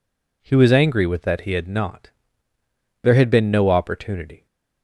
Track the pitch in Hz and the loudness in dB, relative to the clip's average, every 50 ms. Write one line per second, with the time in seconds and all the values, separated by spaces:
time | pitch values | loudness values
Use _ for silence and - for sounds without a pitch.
0 | _ _ _ _ _ _ _ _ _ - 135 135 127 117 123 135 156 160 123 110 | _ _ _ _ _ _ _ _ _ -2 2 4 4 4 4 2 2 0 0 -2
1 | 92 87 87 85 _ 95 85 - - 95 92 90 87 92 98 107 104 90 - - | -2 -2 -4 -4 _ -4 -4 -4 -4 -6 -6 -6 -6 -6 -6 -6 -6 -6 -10 -16
2 | _ _ _ _ _ _ _ _ _ _ _ _ _ _ _ _ _ _ _ _ | _ _ _ _ _ _ _ _ _ _ _ _ _ _ _ _ _ _ _ _
3 | - 123 117 131 131 117 117 117 110 104 104 104 101 95 90 90 87 - - _ | 0 2 2 2 2 2 2 0 0 0 0 0 2 2 2 0 -2 -4 -12 _
4 | - - 101 90 85 80 82 _ _ _ _ _ _ _ _ _ | -10 -12 -10 -12 -12 -16 -20 _ _ _ _ _ _ _ _ _